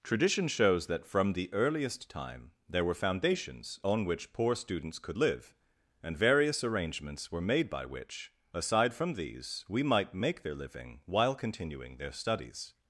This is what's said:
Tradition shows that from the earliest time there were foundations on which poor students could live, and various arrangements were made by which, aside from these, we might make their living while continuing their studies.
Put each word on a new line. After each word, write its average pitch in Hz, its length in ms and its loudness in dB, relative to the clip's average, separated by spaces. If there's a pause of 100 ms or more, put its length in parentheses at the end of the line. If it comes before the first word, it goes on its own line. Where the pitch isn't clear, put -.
Tradition 170 440 2
shows 95 400 4
that 85 180 -2
from 98 280 2
the 90 200 -2
earliest 135 560 0
time 62 420 -10 (160)
there 90 160 2
were 87 100 4
foundations 95 880 -2
on 101 220 2
which 85 280 -2
poor 117 220 2
students 80 440 -4
could 90 200 -6
live, 101 380 0 (480)
and 80 140 -6
various 143 460 4
arrangements 82 720 -4
were 85 80 -2
made 120 280 2
by 67 180 -6
which, - 460 -12 (220)
aside 110 400 2
from 170 200 -2
these, 65 540 -8
we 110 140 0
might 117 320 2
make 123 280 -2
their 76 120 -4
living 62 520 -12
while 113 280 2
continuing 76 640 -6
their 69 160 -8
studies. - 600 -6 (160)